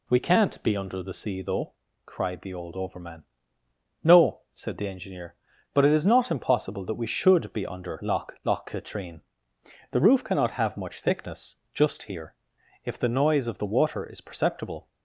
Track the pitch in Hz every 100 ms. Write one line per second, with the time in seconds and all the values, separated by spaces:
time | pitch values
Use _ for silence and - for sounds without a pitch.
0 | _ 127 - 185 202 - - 101 95 95
1 | 92 - 107 95 95 95 160 _ _ _
2 | - - 92 90 95 90 85 95 92 92
3 | 87 82 _ _ _ _ _ _ _ _
4 | 156 175 131 - _ - - 90 101 95
5 | 98 90 87 _ _ _ _ - 143 151
6 | 165 247 - 139 - 120 - 101 95 107
7 | 113 - 185 180 113 107 87 92 90 80
8 | 104 92 - - 117 101 - 101 - 107
9 | 90 82 _ _ _ _ - - - 127
10 | 160 262 - 170 123 - 110 - 92 -
11 | - 92 90 82 - - _ - 147 -
12 | - 87 78 _ _ _ _ _ - -
13 | 120 123 151 151 117 104 104 113 147 -
14 | 82 - - - - - 104 80 _ _